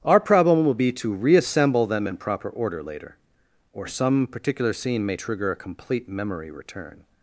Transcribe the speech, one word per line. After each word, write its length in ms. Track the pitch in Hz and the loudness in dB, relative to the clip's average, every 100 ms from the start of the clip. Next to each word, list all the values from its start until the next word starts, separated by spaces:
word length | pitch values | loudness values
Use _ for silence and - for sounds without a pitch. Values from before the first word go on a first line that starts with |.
Our 160 | 147 202 | 6 4
problem 460 | 202 202 170 165 | 6 4 6 4
will 80 | 156 | 4
be 180 | 117 127 | 2 0
to 200 | 123 117 | 0 -6
reassemble 720 | 98 123 175 - 156 143 120 | -2 4 4 4 2 4 2
them 220 | 110 107 101 | 0 -2 -4
in 100 | 92 | -6
proper 320 | - 98 101 | -6 -4 -6
order 320 | - 110 85 | -6 -6 -6
later. 360 | 76 76 - _ _ _ _ _ _ | -10 -12 -14 _ _ _ _ _ _
Or 140 | - - | -14 -12
some 380 | - 131 135 | -2 0 2
particular 480 | 127 120 - 131 117 | 0 -4 -6 -2 -4
scene 320 | 101 127 117 | -2 -4 -2
may 100 | 101 | -2
trigger 380 | 92 - 104 98 | -4 -6 -4 -4
a 60 | 87 | -4
complete 500 | - 90 - 123 117 | -10 -14 -6 -6 -4
memory 440 | 98 104 87 80 | -8 -6 -6 -10
return. 520 | 71 - 98 76 - _ _ | -14 -14 -14 -14 -18 _ _